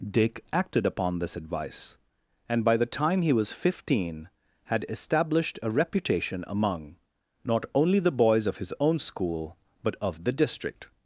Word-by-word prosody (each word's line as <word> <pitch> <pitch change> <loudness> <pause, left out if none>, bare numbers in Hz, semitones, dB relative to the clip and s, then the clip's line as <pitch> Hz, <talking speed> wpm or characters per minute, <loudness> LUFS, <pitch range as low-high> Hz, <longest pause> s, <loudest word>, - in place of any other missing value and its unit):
Dick 115 +2 +1
acted 165 - +1
upon 90 -2 0
this 85 0 -3
advice 80 -6 -5 0.5
and, 115 -1 +1
by 115 0 +6
the 120 +1 +3
time 155 +9 +1
he 160 -4 +4
was 110 -3 +1
fifteen, 95 - -1 0.4
had - - -1
established 160 0 +1
a 115 - -2
reputation 160 - 0
among, 95 -7 -2 0.5
not 115 -1 0
only 175 +8 +5
the 180 -2 +3
boys 110 -4 +4
of - - -1
his 100 - -4
own 155 +3 +3
school, 85 - -2 0.3
but - - -1
of 80 +1 -4
the 125 - +2
district. 155 +4 -1
115 Hz, 155 wpm, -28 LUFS, -, 0.5 s, by